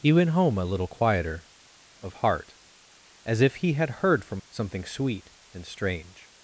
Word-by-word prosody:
He 150 Hz, -, +6 dB
went 170 Hz, +1 st, +6 dB
home 170 Hz, -, +4 dB
a 90 Hz, -, -1 dB
little 90 Hz, 0 st, -2 dB
quieter 90 Hz, -7 st, 0 dB, 0.5 s
of -, -, -11 dB
heart, -, -, 0 dB, 0.7 s
as 115 Hz, 0 st, -1 dB
if 135 Hz, 0 st, +5 dB
he 175 Hz, -3 st, +1 dB
had 160 Hz, +2 st, -2 dB
heard 185 Hz, -7 st, +4 dB
from 100 Hz, -3 st, -9 dB
something 95 Hz, -4 st, -6 dB
sweet 130 Hz, -7 st, -4 dB, 0.2 s
and 90 Hz, -1 st, -14 dB
strange. 90 Hz, 0 st, -6 dB
110 Hz, 170 wpm, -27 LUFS, 90-150 Hz, 0.7 s, He